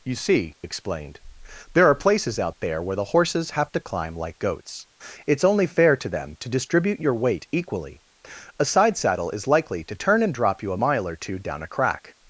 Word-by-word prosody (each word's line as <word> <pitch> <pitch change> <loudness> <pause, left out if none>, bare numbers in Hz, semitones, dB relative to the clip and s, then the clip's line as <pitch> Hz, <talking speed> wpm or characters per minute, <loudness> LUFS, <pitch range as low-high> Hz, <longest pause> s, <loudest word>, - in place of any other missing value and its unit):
"You 130 -1 -5
see," 85 -8 +1
explained, 75 -3 -8 0.5
"there - - +8
are 145 - +4
places 195 - +2
out - - -4
there 80 0 -3
where 95 +2 -4
the 100 0 -4
horses 170 -1 +2
have 150 - 0
to 170 - -2
climb 80 - -6
like 80 0 -9
goats. - - -6 0.4
It's 145 +1 +2
only 195 0 +5
fair 165 -3 +5
to 130 - -7
them 75 +2 -7
to 125 - -10
distribute 170 - 0
your 140 -6 +1
weight 125 +2 -1
equally. 170 +2 -5 0.6
A - - +5
side - - +4
saddle - - 0
is 105 +4 -7
likely 155 - +2
to 105 +6 -11
turn 210 - +3
and 205 -6 +1
drop 110 -5 0
you 100 - -4
a 90 - -4
mile - - +1
or 80 - -8
two 95 +3 -8
down 95 - -8
a - - -8
crack." - - -2
130 Hz, 210 wpm, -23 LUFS, -, 0.6 s, there